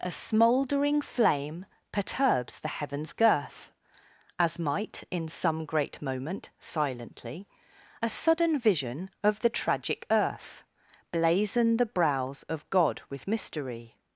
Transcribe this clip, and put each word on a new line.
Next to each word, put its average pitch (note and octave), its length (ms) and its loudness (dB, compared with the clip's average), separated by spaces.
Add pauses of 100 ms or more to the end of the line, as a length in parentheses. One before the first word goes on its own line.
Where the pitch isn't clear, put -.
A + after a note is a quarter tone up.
A F3+ 60 -2
smouldering C4+ 920 2
flame E3 640 0 (240)
perturbs F#3+ 640 0
the - 100 -8
heaven's C#3+ 460 -4
girth, E3 560 0 (680)
As E3+ 180 2
might, E3 540 -4
in E3 160 -4
some D#3+ 360 0
great D3+ 380 -2
moment, C#3 560 -6
silently, C3+ 880 -6 (560)
A A#3 80 0
sudden E4 480 2
vision E3 500 0 (140)
of G#3 180 2
the A#3 80 2
tragic - 640 -2
earth E3+ 540 -2 (460)
Blazon G3+ 680 4
the A#3 100 2
brows C#3 560 0
of - 260 -6
God D3+ 400 2
with C3+ 180 -8
mystery. C3 680 -6 (180)